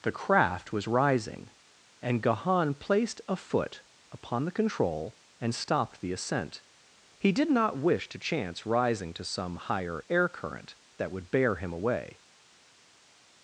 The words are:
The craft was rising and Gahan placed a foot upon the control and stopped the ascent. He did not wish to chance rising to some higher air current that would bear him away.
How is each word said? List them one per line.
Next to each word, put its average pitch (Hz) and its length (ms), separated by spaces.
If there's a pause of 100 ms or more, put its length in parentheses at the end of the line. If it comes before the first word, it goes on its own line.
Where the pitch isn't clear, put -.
The 110 80
craft 104 600
was 104 140
rising 120 640 (500)
and 123 220
Gahan 147 520
placed 208 520
a 190 80
foot - 460 (280)
upon - 340
the 175 80
control 95 680 (220)
and 117 140
stopped - 460
the 90 120
ascent. 92 500 (560)
He 202 140
did 294 180
not 226 260
wish 156 320
to - 100
chance 98 460
rising 113 500
to 95 100
some 90 320
higher 87 540
air 175 200
current - 480 (220)
that 90 120
would 92 240
bear 127 240
him 87 160
away. 85 480 (1200)